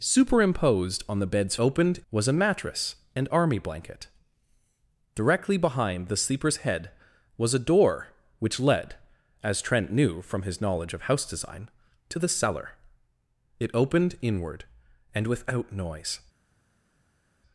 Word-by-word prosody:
Superimposed 190 - +4
on 105 -1 -3
the 100 - 0
bed's 100 0 0
opened 170 +9 +3
was 105 0 +1
a 135 - +3
mattress 200 +4 0 0.2
and 135 +1 -2
army 160 -9 +3
blanket. 80 -2 -11 1.1
Directly 180 - +2
behind 120 - -1
the 105 - -2
sleeper's 135 +9 +2
head - - -4 0.5
was 115 +3 +1
a - - +4
door 165 - +4 0.3
which - - -1
led, - - +2 0.5
as - - 0
Trent - - 0
knew 115 - +2
from 95 +1 -6
his 95 -1 -6
knowledge 90 -5 -2
of - - -9
house - - +1
design, 100 +6 -9 0.4
to 170 - -5
the 180 +1 0
cellar. 140 - 0 0.9
It 115 - -2
opened 170 +9 +3
inward 95 -9 -4 0.5
and 105 +1 -1
without 120 0 -3
noise. 85 -6 -6
120 Hz, 135 wpm, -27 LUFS, -, 1.1 s, Superimposed